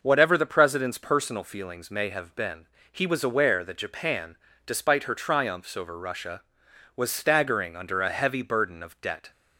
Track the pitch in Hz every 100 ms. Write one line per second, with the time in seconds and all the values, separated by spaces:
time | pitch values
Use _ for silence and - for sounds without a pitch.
0 | 131 139 160 170 156 - 147 139 127 -
1 | - 143 - 110 92 101 92 87 82 104
2 | 104 95 85 - 104 82 82 _ _ -
3 | 180 165 131 123 143 92 87 87 104 -
4 | 165 113 82 82 _ _ - 120 - 143
5 | - 117 - 151 120 90 - 101 87 85
6 | 90 90 87 90 _ _ _ - - -
7 | 123 - - 156 135 110 87 85 92 95
8 | 95 - 135 131 123 113 98 85 85 -
9 | 95 80 - _ _